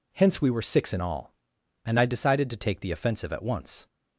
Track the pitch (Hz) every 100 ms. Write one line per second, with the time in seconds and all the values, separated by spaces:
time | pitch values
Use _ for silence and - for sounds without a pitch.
0 | _ - 190 - 135 117 - - - 92
1 | 90 73 - _ _ _ _ _ - 117
2 | 123 120 143 139 135 117 113 95 95 82
3 | 120 107 85 80 110 101 - - - _
4 | _